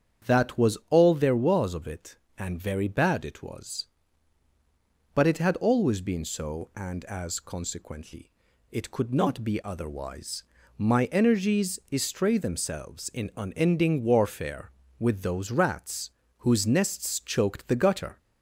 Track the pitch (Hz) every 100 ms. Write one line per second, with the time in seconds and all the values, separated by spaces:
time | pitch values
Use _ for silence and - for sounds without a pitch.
0 | _ _ - 123 123 - 113 104 _ 165
1 | 175 156 139 123 135 190 101 87 78 76
2 | - - _ - 95 85 95 98 101 101
3 | 175 135 78 - - - - - - _
4 | _ _ _ _ _ _ _ _ _ _
5 | _ - 156 160 170 175 208 247 160 101
6 | 92 87 73 - 78 78 95 - 95 90
7 | - 98 87 - - 90 87 - - 78
8 | 78 82 - _ _ _ _ 120 - -
9 | 120 131 147 - 110 104 101 85 78 71
10 | 67 71 80 - _ _ - - 104 120
11 | 127 185 233 214 196 208 190 - _ 139
12 | - - 196 226 107 85 - 76 64 -
13 | - - 104 - 98 - 165 165 165 151
14 | 113 120 104 - 76 69 - _ _ _
15 | 117 101 92 90 98 123 175 76 - -
16 | - _ _ _ 123 117 101 151 196 -
17 | - - - - 101 - - 120 185 185
18 | - - _ _